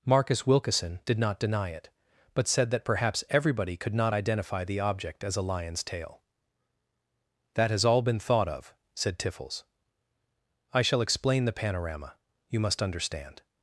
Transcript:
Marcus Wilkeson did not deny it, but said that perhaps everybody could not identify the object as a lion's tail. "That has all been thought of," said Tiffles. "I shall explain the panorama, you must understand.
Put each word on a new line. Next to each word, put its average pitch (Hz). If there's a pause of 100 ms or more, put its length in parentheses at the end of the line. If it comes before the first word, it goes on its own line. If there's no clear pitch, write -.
Marcus 131
Wilkeson 110
did 113
not 107
deny 104
it, 80 (440)
but -
said 120
that 123
perhaps 110
everybody 113
could -
not 113
identify 104
the 98
object 98
as 95
a 104
lion's 87
tail. - (1300)
"That 110
has 107
all 120
been 117
thought 107
of," 71 (220)
said -
Tiffles. - (1040)
"I 127
shall 120
explain 131
the 113
panorama, 85 (320)
you 110
must 107
understand. 82 (220)